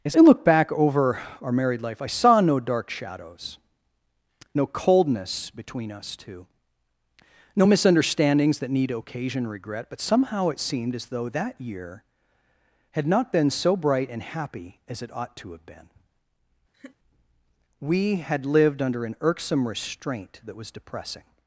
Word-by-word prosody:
As - - -3
I - - +5
look 290 -8 +10
back 160 -2 +5
over 145 -4 +1 0.2
our 125 - -7
married 125 -1 -1
life 115 -2 -9
I - - -6
saw 240 -2 +6
no 155 -9 +3
dark 120 -3 -4
shadows, - - -11 1.0
no 140 -1 +2
coldness 135 - +1
between 115 -5 -11
us 100 -1 -10
two, 90 -4 -18 1.1
no 190 -1 +6
misunderstandings 155 -6 +4
that 135 -2 -7
need 130 -1 -1
occasion 125 0 -6
regret, 105 +2 -10
but - - -15
somehow 215 -6 +1
it 140 - -7
seemed 125 -3 -3
as 115 -1 -8
though 120 -1 -7
that 245 - -6
year 90 -7 -13 0.9
had 155 -1 -4
not 220 +8 +1
been 155 -6 +2
so 175 +8 +2
bright 135 -6 -1
and 115 -1 -10
happy 135 - -11
as 125 - -9
it 120 - -13
ought 120 0 -10
to 90 -5 -15
have 80 0 -20
been. - - -23 1.9
We 190 +7 -1
had 150 -5 -5
lived 150 -1 +3
under 120 -3 -3
an 115 - -9
irksome 160 -4 -1
restraint 110 -4 -8
that - - -15
was - - -13
depressing. - - -11
135 Hz, 155 wpm, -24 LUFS, 120-160 Hz, 1.9 s, look